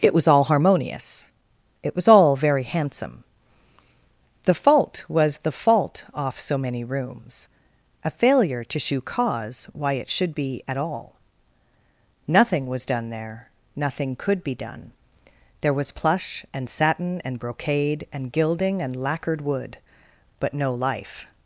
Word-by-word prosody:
It 180 - +5
was 165 -2 +5
all 140 -2 +8
harmonious, 155 +5 +2 0.5
it - - -4
was 180 -1 0
all 190 -11 +10
very 140 -1 +2
handsome; 140 - -5 1.2
the 180 - +5
fault 285 - +3
was 155 -2 +2
the 155 - -3
fault 225 - +1
off 135 -3 -5
so 145 - +3
many 125 -2 -4
rooms, 125 -1 -6 0.5
a 160 - -1
failure 215 - +3
to 155 +6 -4
shew 140 0 0
cause 125 - -2
why 140 -2 -2
it 130 - -6
should 180 -4 +1
be 135 -4 -5
at 130 - -4
all. 150 +3 -6 1.1
Nothing 175 - +4
was 130 0 -4
done 115 -3 -3
there, 110 +1 -11 0.2
nothing 140 -2 -3
could 200 +6 -2
be 135 -3 -4
done; - - -12 0.7
there 145 -1 +2
was 140 0 -1
plush 170 +4 -2
and 135 -2 -7
satin 170 +6 +1
and 130 -2 -6
brocade 145 +5 -3
and 135 -4 -8
gilding 170 +6 0
and 130 -4 -5
lacquered 155 +3 -3
wood; 145 -3 -5 0.6
but - - -3
no 140 -3 -1
life. 130 +2 -5
145 Hz, 145 wpm, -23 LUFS, 130-165 Hz, 1.2 s, all